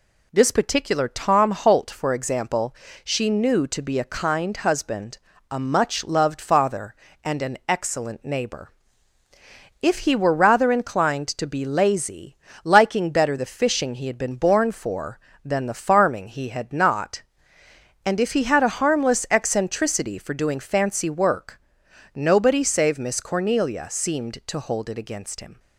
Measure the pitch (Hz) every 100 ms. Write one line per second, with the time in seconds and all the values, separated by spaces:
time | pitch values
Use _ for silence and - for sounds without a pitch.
0 | _ _ _ 180 - - - 285 - 147
1 | 127 - - 196 214 190 226 185 - -
2 | 139 127 131 127 110 117 117 - - -
3 | - - 214 208 247 226 135 - 139 135
4 | 120 - 165 156 180 202 180 151 - 104
5 | 107 - _ _ _ 135 131 160 233 -
6 | - 160 156 156 - 156 135 110 104 _
7 | - _ 156 147 131 123 - 180 - 135
8 | 117 110 139 139 120 - - _ _ _
9 | _ _ _ _ - - - _ 320 359
10 | 311 254 185 156 190 233 247 240 - 196
11 | 156 143 143 - 151 139 135 147 202 196
12 | - 90 120 _ _ - 160 196 220 220
13 | 170 160 151 139 123 - 247 - 131 123
14 | 131 120 127 127 170 208 226 - 117 92
15 | 76 - _ _ 139 139 123 117 - 196
16 | 185 110 95 123 127 123 120 143 180 107
17 | - - _ _ _ _ - - _ _
18 | 190 196 240 285 233 285 247 - 277 311
19 | 269 240 - 220 - 208 185 - 208 -
20 | - 98 - 143 151 135 - 196 202 -
21 | 165 151 190 104 - - _ _ _ -
22 | - 139 151 196 240 277 269 - 156 143
23 | 123 - - 180 190 233 165 98 73 -
24 | - 151 117 - - - - 113 113 113
25 | 110 104 98 - - - _